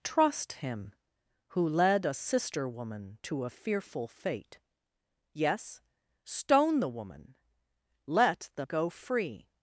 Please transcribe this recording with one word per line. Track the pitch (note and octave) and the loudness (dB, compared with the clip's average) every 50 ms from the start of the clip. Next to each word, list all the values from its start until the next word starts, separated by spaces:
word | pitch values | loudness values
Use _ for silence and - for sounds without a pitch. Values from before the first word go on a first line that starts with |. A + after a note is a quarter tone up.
| _ | _
Trust | - - D#4+ D#4 D4+ C#4 - - - - | 0 4 4 4 4 4 -2 -10 -10 -10
him | - - C3 A#2+ G#2 F#2+ G2+ - _ _ _ _ _ _ _ _ _ _ _ | -6 -6 -4 -4 -6 -8 -12 -14 _ _ _ _ _ _ _ _ _ _ _
who | - F#3 F3 | -2 0 0
led | D#3 D3+ E3 F3+ F#3+ G3 G3+ F3+ | 2 4 4 6 6 4 4 2
A | D3+ C#3 | -2 -4
sister | - - - - B3+ - - - D3+ C3+ | -4 -4 0 0 0 0 -2 -4 -4 -4
woman | B2+ A#2 A#2+ A#2+ A2 A2 G#2 G2+ F#2+ G#2 - - | -4 -4 -6 -8 -8 -8 -8 -10 -12 -14 -16 -6
to | - D#3 C#3 B2 | -4 -4 -2 -2
a | B2 | -4
fearful | - - - A3 G#3 G3+ - - - D3 A#2 | -6 -8 -4 -2 -2 -2 -4 -6 -6 -6 -6
fate. | - - - - F#3+ C#3 G#2 - _ - - _ _ _ _ _ _ _ _ _ _ _ _ _ _ _ | -6 -10 -6 -4 -4 -4 -4 -8 _ -20 -20 _ _ _ _ _ _ _ _ _ _ _ _ _ _ _
Yes, | D3+ D3+ D3 F3+ A3 - - - - _ _ _ _ _ _ _ _ _ | 0 2 2 2 0 -6 -16 -18 -20 _ _ _ _ _ _ _ _ _
stone | - - - - - C#4+ C#4 D4+ D#4+ D#4+ C#4 | -12 -12 -12 2 6 6 6 6 6 4 2
the | F#3 | 0
woman, | C3 A#2 A#2 G#2 F#2+ D2 C#2+ - - C3 _ _ _ _ _ _ _ _ _ _ _ _ _ _ | 0 -4 -6 -10 -10 -12 -16 -20 -20 -20 _ _ _ _ _ _ _ _ _ _ _ _ _ _
let | - D3+ G3 B3 G3 E3+ _ - - _ | -2 2 4 4 4 2 _ -12 -12 _
the | - | -8
go | C#3 - - D#3 D#3+ E3+ | -8 -4 -2 -2 -2 -2
free! | - - - - B3+ A#3+ G3 D3 G#2+ F2+ - _ _ _ | -4 -10 -8 -4 -2 -2 -2 -4 -8 -12 -18 _ _ _